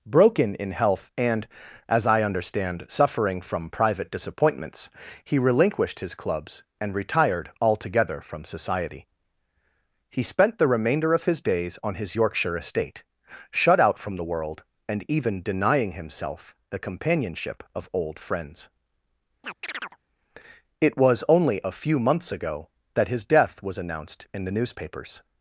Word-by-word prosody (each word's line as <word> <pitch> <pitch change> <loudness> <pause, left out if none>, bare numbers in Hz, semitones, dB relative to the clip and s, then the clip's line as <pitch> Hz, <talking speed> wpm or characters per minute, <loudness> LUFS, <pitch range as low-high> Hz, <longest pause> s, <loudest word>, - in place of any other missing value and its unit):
Broken 120 - +6
in 100 -1 -6
health 95 0 0
and, 115 -3 0 0.4
as 115 +1 +2
I 110 0 +6
understand, 95 -2 -3
suffering 105 -10 +2
from 85 -2 -6
private - - 0
disappointments, - - -1 0.3
he 145 - 0
relinquished 130 +10 +3
his - - -7
clubs - - -6 0.2
and 105 -2 -4
retired 100 -1 +1
altogether 110 -2 +1
from - - -12
society. - - -4 1.0
He 125 - -3
spent 205 - +3
the - - +5
remainder 125 +7 +2
of 165 0 +3
his 170 -5 +1
days 90 0 -1
on 105 -3 -3
his 105 -3 -6
Yorkshire 110 -6 +1
estate, 85 -1 -4 0.4
shut - - +6
out - - +6
from 100 -2 -8
the 85 -1 -6
world 80 -2 -5 0.2
and 105 -1 -3
even 115 -11 -1
denying 100 +4 +1
himself 80 -4 -9
the - - -5
companionship 125 - -3
of - - -9
old 80 - -4
friends. 85 -5 -7 2.1
It 155 -2 +4
was 130 -3 +5
only 160 -1 +5
a 95 - -3
few 150 - 0
months 155 +7 +1
ago - - -6 0.2
that - - +3
his 120 -3 -3
death 155 0 +4
was 95 -1 -6
announced 80 -4 -8
in 100 - -6
the 95 - -5
newspapers. 115 +4 -6
110 Hz, 140 wpm, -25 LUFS, 95-135 Hz, 2.1 s, Broken